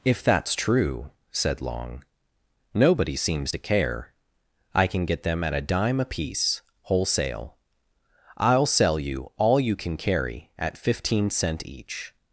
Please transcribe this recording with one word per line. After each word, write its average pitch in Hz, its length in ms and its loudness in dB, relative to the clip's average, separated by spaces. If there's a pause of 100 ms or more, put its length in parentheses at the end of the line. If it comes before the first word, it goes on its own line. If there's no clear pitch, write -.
"If 123 200 0
that's - 320 2
true," 71 560 0 (200)
said 67 300 -2
Long, 60 420 -8 (720)
"nobody 120 420 4
seems 71 360 -2
to - 100 -6
care. 64 540 -2 (640)
I 95 120 4
can 90 200 0
get 82 180 -2
them 85 180 0
at 78 120 -2
a 71 60 0
dime 95 380 0
apiece, - 640 -4 (200)
wholesale. 73 720 -2 (800)
I'll 127 300 4
sell 82 320 2
you 67 380 -6
all 117 220 4
you 120 160 2
can 87 220 -4
carry 69 600 -2
at - 200 -4
fifteen 104 520 0
cent 80 360 -2
each." - 480 -12 (180)